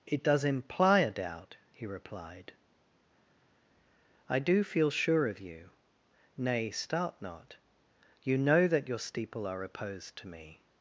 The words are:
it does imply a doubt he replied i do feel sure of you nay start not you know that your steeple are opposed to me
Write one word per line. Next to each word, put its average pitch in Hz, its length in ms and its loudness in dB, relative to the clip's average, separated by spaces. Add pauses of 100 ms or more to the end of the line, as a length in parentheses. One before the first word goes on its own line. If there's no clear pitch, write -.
it 143 180 -2
does 147 200 4
imply 160 580 4
a 117 100 2
doubt 87 460 -8 (140)
he - 140 -12
replied 92 680 -12 (1800)
i 131 100 0
do 175 240 4
feel 156 280 2
sure 160 360 2
of 104 120 -4
you 87 320 -14 (680)
nay 120 340 0
start - 500 -4
not 87 360 -12 (680)
you 131 140 0
know 147 300 6
that 160 220 2
your 120 100 -4
steeple 110 480 -6
are 92 160 -4
opposed 98 540 -8
to - 100 -16
me 80 340 -16 (200)